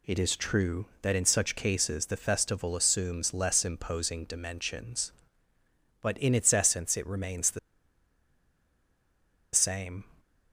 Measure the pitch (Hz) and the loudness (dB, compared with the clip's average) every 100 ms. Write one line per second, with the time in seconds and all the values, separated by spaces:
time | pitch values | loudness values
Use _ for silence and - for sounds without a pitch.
0 | - 95 90 - - 107 90 85 - - | -2 0 0 0 0 2 2 -2 -8 -4
1 | 101 95 90 - 98 - 107 92 - 78 | 0 2 4 2 0 -2 -2 0 0 -2
2 | - - - 101 - 95 87 87 - - | -4 -4 0 0 0 -2 -2 2 2 2
3 | 90 85 82 92 92 - 95 82 - 85 | 0 -2 -2 0 2 2 0 -4 -4 -2
4 | 85 82 80 85 85 85 - - 117 120 | -2 -4 -8 -8 -8 -6 -6 -8 -8 -6
5 | - - _ _ _ _ _ _ _ _ | -6 -8 _ _ _ _ _ _ _ _
6 | 110 104 135 120 - 107 - 90 85 - | -6 0 2 4 4 4 4 2 -2 -4
7 | 85 98 92 90 - - _ _ _ _ | -2 -4 -4 -2 -2 -2 _ _ _ _
8 | _ _ _ _ _ _ _ _ _ _ | _ _ _ _ _ _ _ _ _ _
9 | _ _ _ _ _ - - 95 90 95 | _ _ _ _ _ 2 2 0 -6 -10
10 | - - _ _ _ | -14 -20 _ _ _